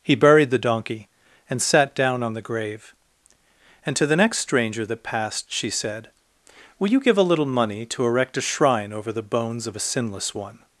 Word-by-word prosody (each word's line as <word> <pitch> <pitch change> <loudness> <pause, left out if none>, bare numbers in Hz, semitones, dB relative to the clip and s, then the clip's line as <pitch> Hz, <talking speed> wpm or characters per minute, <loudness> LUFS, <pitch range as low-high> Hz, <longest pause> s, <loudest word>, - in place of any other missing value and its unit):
He 150 - +4
buried 150 0 +7
the 130 - +2
donkey 115 -3 -3 0.4
and 125 -3 -3
sat 140 -1 +4
down 130 -2 0
on 115 -1 -4
the 115 - -8
grave, 110 -2 -8 0.9
and - - -3
to 155 - +2
the 155 - +3
next 215 +6 +3
stranger 115 -4 -1
that 115 +1 -8
passed 110 -3 -5
she - - -2
said: - - -5 0.7
"Will 195 - 0
you 265 +4 +4
give 240 -5 +3
a 195 - +6
little 170 -4 +2
money 115 -4 -2
to 125 +2 -3
erect 125 +2 0
a - - -1
shrine 120 -9 +1
over 105 +2 -7
the 115 - -6
bones 115 +1 -4
of 110 - -9
a - - -10
sinless 110 -5 -3
one?" - - -11
120 Hz, 200 wpm, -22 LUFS, 110-140 Hz, 0.9 s, buried